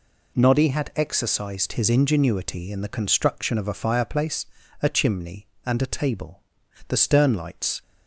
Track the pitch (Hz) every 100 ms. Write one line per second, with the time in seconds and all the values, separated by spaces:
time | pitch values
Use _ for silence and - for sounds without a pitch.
0 | _ _ _ - 127 135 156 143 143 -
1 | 151 - 117 - 101 98 - - 107 120
2 | 139 151 135 98 90 92 90 101 101 -
3 | 101 - 143 - - 113 101 98 113 120
4 | 117 147 156 - - - - - 147 -
5 | 127 95 85 98 - _ - 120 131 -
6 | 143 101 80 - _ _ _ _ - 123
7 | - 143 147 101 82 - - - _ _